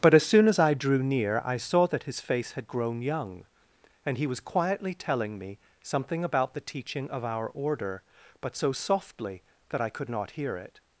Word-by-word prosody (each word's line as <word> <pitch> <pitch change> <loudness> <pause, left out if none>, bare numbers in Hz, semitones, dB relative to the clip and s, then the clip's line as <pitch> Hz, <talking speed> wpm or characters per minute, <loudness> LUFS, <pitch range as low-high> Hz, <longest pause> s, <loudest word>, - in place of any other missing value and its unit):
But 165 -2 +10
as 155 -1 +9
soon 215 +6 +9
as 215 - +6
I 155 -3 +7
drew 135 -1 +2
near 115 -5 +1
I 125 0 -1
saw 175 +9 +4
that - - -2
his 135 -4 -6
face 120 -1 -2
had 130 -4 -9
grown 115 -1 -3
young, 130 - -4 0.6
and 140 -3 0
he 150 +3 -1
was 125 - -3
quietly 190 +1 -1
telling 115 - -2
me 95 +2 -11 0.2
something 155 +5 -2
about 135 -6 +1
the 145 - -5
teaching 140 0 -7
of 130 -3 -5
our 110 -1 -3
order, 140 -10 -4 0.4
but - - -6
so 145 - +1
softly 125 - -2 0.3
that - - -2
I - - -1
could - - -7
not 105 -4 -4
hear 145 - -4
it. 90 - -14
135 Hz, 200 wpm, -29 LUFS, 115-155 Hz, 0.6 s, But